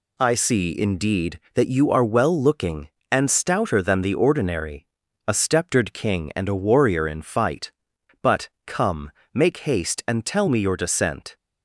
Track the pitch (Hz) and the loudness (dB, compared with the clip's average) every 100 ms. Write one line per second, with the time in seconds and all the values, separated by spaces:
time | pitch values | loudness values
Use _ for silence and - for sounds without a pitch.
0 | _ _ 123 120 - 113 87 - 104 92 | _ _ 0 0 0 0 0 -2 -2 -2
1 | 107 101 85 - _ - 123 131 143 127 | 0 0 -2 -6 _ -2 0 2 2 2
2 | 117 117 143 175 131 - 87 78 71 _ | 2 2 2 2 2 0 -4 -6 -12 _
3 | _ 131 139 - - 185 226 110 92 95 | _ 0 2 0 0 -2 0 0 2 0
4 | 95 98 127 151 92 85 78 71 _ _ | 0 2 2 2 0 -2 -6 -10 _ _
5 | _ _ - 104 - 156 170 127 104 - | _ _ -4 -2 2 0 2 0 0 -4
6 | 113 90 76 - 98 98 98 127 131 82 | -2 -2 -4 -4 -4 -2 2 4 4 2
7 | 78 78 - - 101 71 - _ _ _ | -2 -6 -6 -2 -2 -4 -12 _ _ _
8 | _ _ 127 104 - _ - - 113 80 | _ _ 0 0 -4 _ -10 -2 0 -2
9 | 73 _ _ 117 175 - 147 113 82 - | -10 _ _ 0 0 0 -2 -2 -2 -6
10 | - 117 - 196 196 117 98 92 85 - | -4 -4 -2 -2 0 2 0 -2 -2 0
11 | 90 69 - - _ _ | -2 -2 -14 -20 _ _